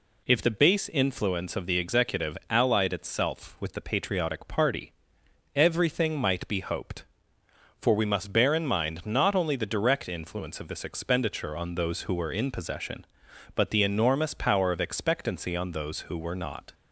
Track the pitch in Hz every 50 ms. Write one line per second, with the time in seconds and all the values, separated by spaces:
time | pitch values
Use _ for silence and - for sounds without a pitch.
0 | _ _ _ _ _ - 127 113 - 117 107 - 143 170 202 202 - - - 139
1 | 131 139 127 - 107 95 90 87 90 90 - 101 90 90 90 90 87 87 120 120
2 | 120 - - 98 82 76 78 - _ _ 113 117 127 131 117 101 95 92 90 85
3 | - - - - 95 82 67 - - - - _ 98 87 - - - - 110 98
4 | - - 104 92 82 82 80 - - - - - 156 143 - - - - _ _
5 | _ _ _ _ _ _ _ _ _ _ _ 143 151 175 160 170 175 156 - -
6 | 160 156 160 147 120 95 92 90 - - 104 95 - - 85 71 64 _ - -
7 | - _ _ _ _ _ _ _ _ _ _ _ - _ _ _ - 123 107 104
8 | 110 104 104 92 - 101 98 113 120 139 156 165 165 143 101 85 78 78 80 87
9 | - 107 107 131 156 196 202 190 170 156 143 120 120 101 117 104 104 123 139 -
10 | - - 90 82 78 - - - 82 76 - - 87 80 90 - - - - -
11 | - - 123 127 123 104 - - - 78 76 82 85 87 87 90 85 85 85 -
12 | - - 92 87 85 78 73 98 123 139 - - 87 - - - - - - -
13 | - _ _ _ _ - - - - - - - 104 - - 107 101 98 101 104
14 | 113 123 135 147 156 151 - - - 123 104 98 95 92 90 85 87 - - -
15 | - 165 170 - - - 92 85 - 92 87 87 90 90 80 80 76 76 80 -
16 | - - 85 82 80 85 90 92 87 73 - - - - - _ _ _